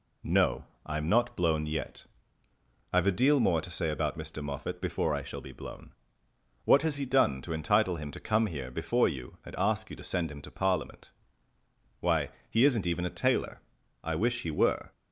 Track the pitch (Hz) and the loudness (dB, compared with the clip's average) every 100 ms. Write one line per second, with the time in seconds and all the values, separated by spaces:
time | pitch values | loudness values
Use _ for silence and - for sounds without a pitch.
0 | _ _ 82 95 78 60 - _ - 76 | _ _ 2 4 4 0 -10 _ -6 -2
1 | 76 110 120 - 85 78 76 76 - - | 2 2 2 0 2 2 0 -2 -4 -12
2 | - _ _ _ _ _ _ _ _ 90 | -20 _ _ _ _ _ _ _ _ 0
3 | 90 95 131 147 107 82 92 - 82 73 | 2 2 2 4 4 2 -2 -4 -2 0
4 | 78 80 76 - 73 69 87 - 90 - | -2 -2 -8 -6 -4 -4 -6 -4 -4 -2
5 | 85 71 69 71 67 64 65 50 - _ | 0 -2 -4 -10 -10 -10 -10 -10 -14 _
6 | _ _ _ _ _ _ - 139 160 135 | _ _ _ _ _ _ 4 4 4 -2
7 | 131 135 107 67 67 80 78 107 104 82 | 0 2 2 -2 -4 -4 2 2 2 -2
8 | 76 - - 110 107 76 64 69 - 123 | -4 -8 -2 0 0 -2 -4 -6 0 2
9 | 107 65 62 87 - - 98 104 - 69 | 2 0 -8 -12 -12 -2 0 0 -4 -10
10 | - 92 82 73 73 - 95 87 65 - | -4 -2 -2 -6 -12 -2 0 0 -2 -12
11 | - _ _ _ _ _ _ _ _ _ | -20 _ _ _ _ _ _ _ _ _
12 | 87 82 71 - _ 113 139 123 87 82 | 0 0 -2 -10 _ 2 4 4 0 0
13 | 90 - 131 113 55 - _ _ _ _ | -2 0 0 0 -2 -12 _ _ _ _
14 | 82 80 117 - 85 76 110 - - _ | -4 0 0 0 -4 2 2 0 -10 _
15 | _ | _